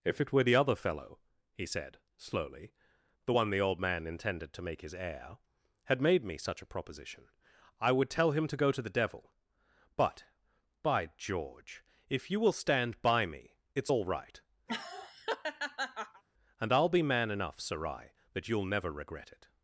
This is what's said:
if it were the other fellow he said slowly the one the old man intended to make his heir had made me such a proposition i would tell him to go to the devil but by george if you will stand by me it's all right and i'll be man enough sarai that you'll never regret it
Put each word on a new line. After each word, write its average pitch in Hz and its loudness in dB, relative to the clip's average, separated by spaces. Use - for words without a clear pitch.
if 85 -2
it 143 -2
were 135 6
the 120 6
other 131 4
fellow 78 -6
he 95 -6
said - -8
slowly 80 -6
the 123 2
one 113 4
the 98 2
old 95 2
man 87 -2
intended 82 -6
to 90 -12
make 82 -6
his 78 -10
heir 82 -10
had 127 0
made 160 2
me 85 -6
such - -6
a - -18
proposition 73 -12
i 120 4
would 131 2
tell 165 4
him 156 0
to 143 -6
go 139 4
to 131 -2
the 104 -6
devil - -2
but - 0
by 107 2
george 73 -6
if 135 -4
you 202 0
will 220 6
stand 123 0
by 117 4
me 71 -12
it's 139 -2
all 120 2
right 85 -4
and 110 -2
i'll 151 6
be 175 4
man 123 2
enough 98 -4
sarai 78 -6
that - -4
you'll 107 0
never 95 0
regret 73 -10
it - -20